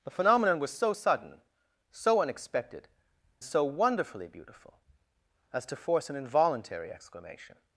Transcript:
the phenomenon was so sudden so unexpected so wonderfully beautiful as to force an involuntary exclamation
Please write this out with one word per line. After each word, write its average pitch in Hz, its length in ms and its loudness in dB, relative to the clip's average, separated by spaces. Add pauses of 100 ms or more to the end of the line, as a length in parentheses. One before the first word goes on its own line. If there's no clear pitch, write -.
the - 80 -12
phenomenon 196 480 4
was 143 120 -2
so 220 220 0
sudden 117 500 -2 (500)
so 226 300 2
unexpected - 680 -6 (560)
so 151 200 2
wonderfully 147 640 -2
beautiful - 520 -20 (720)
as 127 140 -6
to 139 100 -10
force 165 340 -2
an 143 60 -8
involuntary 123 760 0
exclamation - 680 -16 (200)